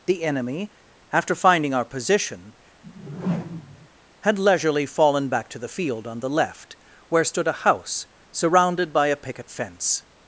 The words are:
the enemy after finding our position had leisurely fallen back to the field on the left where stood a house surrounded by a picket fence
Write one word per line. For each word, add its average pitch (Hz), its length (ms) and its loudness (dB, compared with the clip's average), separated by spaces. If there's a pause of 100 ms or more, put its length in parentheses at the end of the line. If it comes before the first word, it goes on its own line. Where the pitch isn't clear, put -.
the 185 180 -2
enemy 143 480 -4 (400)
after 165 240 0
finding 160 380 4
our 123 120 0
position 117 680 -4 (1700)
had 208 180 0
leisurely 156 460 2
fallen 143 440 2
back 120 200 -4
to 127 100 -14
the 117 100 -10
field 120 400 -4
on 117 120 -10
the 127 100 -4
left - 480 -2 (320)
where 165 160 2
stood 160 220 -2
a 156 60 0
house - 540 0 (240)
surrounded 175 640 2
by 147 140 4
a 147 100 0
picket - 320 -12
fence - 540 -6 (240)